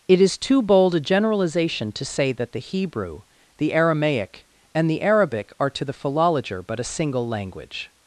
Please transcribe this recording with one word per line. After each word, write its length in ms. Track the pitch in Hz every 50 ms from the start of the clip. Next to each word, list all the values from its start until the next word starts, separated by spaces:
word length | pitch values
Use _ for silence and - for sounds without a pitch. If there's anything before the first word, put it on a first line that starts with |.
| _
It 120 | - 185 180
is 180 | 196 180 -
too 240 | - - - 269 269
bold 340 | 226 190 202 190 185 185 175
a 40 | 170
generalization 920 | 139 - 190 196 214 220 214 202 190 165 147 175 165 165 - - 117 107 -
to 100 | - 139
say 280 | - - - 143 135 123
that 200 | 113 120 -
the 60 | - 113
Hebrew, 640 | - - - 190 190 170 - 113 98 87 78 71 - _ _ _ _ _ _ -
the 160 | 147 156 160
Aramaic, 720 | 160 165 165 160 151 151 151 147 117 95 - - - _ _ _ _ _ _ _
and 160 | 156 165 160
the 120 | 160 -
Arabic 500 | - 196 214 214 196 147 117 107 104 - - _
are 100 | 139 139
to 140 | - - 147
the 80 | 135
philologer 720 | 135 - - 143 139 156 165 175 165 139 - - 98 92 92
but 140 | - 113 110
a 40 | 120
single 440 | - - - 160 147 127 127 120 117
language. 640 | 117 104 98 92 82 80 67 - - - - - _ _ _